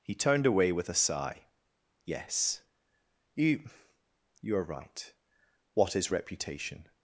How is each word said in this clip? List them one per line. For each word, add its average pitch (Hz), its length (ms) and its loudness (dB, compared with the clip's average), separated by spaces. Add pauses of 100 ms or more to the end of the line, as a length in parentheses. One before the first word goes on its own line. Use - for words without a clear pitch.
He 101 140 -6
turned 143 300 2
away 95 260 6
with 87 180 -2
a 87 60 -8
sigh. - 520 -2 (580)
'Yes, - 580 -4 (720)
you 151 340 0 (720)
you 107 140 -2
are 95 80 0
right. - 500 -12 (640)
What 98 200 4
is 95 160 0
reputation? - 800 -6 (140)